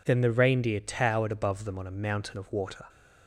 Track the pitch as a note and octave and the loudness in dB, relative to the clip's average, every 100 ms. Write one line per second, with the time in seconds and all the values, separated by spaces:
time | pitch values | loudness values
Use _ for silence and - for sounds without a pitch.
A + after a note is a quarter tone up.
0 | - B2 B2 A2+ B2+ B2+ A#2 G#2 - - | 2 2 4 4 4 4 2 -2 -4 0
1 | A#2+ A2 G#2+ G#2+ G2+ G2 G#2+ F#2+ F#2 F#2+ | 2 2 0 0 -2 -2 -6 -8 -8 -4
2 | G#2 G#2 G2 G2+ F#2 G#2 F#2+ - - - | -2 -2 -4 -10 -6 -4 -4 -8 -18 -20
3 | - - | -20 -20